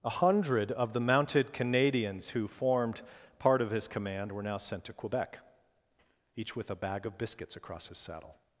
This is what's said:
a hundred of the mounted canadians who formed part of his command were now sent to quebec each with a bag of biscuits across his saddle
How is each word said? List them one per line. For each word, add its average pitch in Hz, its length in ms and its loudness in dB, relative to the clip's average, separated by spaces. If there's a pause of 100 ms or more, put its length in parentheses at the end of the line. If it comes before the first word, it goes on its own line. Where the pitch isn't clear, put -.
a 120 60 0
hundred 143 600 4
of 120 220 -2
the 120 60 0
mounted 135 540 4
canadians 123 760 2
who 110 180 -2
formed 123 540 0 (360)
part 131 240 4
of 113 80 0
his 107 180 -2
command 98 440 -4
were 101 100 -8
now 104 160 -4
sent 98 280 -8
to 117 80 -12
quebec - 440 -4 (960)
each 110 200 -8
with 117 160 -6
a 98 40 -4
bag 98 300 -6
of 101 120 -8
biscuits - 380 -8
across - 320 -12
his - 100 -12
saddle - 440 -12 (180)